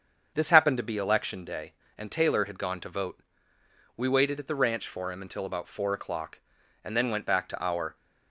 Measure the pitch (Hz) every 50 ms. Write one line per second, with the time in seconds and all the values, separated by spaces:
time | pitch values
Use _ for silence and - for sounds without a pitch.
0 | _ _ _ _ _ _ _ 151 156 - 170 160 - 151 135 123 110 113 110 101
1 | 98 98 107 107 - - - 95 87 85 87 78 78 82 _ _ _ _ _ -
2 | - 101 - 160 165 160 127 107 101 101 95 87 101 92 92 90 - 95 87 98
3 | 98 90 - _ _ _ _ _ _ _ _ _ _ _ _ _ _ _ _ -
4 | 127 131 131 135 139 139 143 143 139 - 151 139 131 117 113 110 - - - 92
5 | 92 92 90 92 98 95 - 104 98 92 90 90 85 - - - 101 101 98 98
6 | - - 87 82 78 - - - _ _ _ _ _ _ _ _ _ 95 110 117
7 | 123 123 110 104 98 - 98 92 - - - - 85 90 87 87 82 78 - _
8 | _ _ _ _ _ _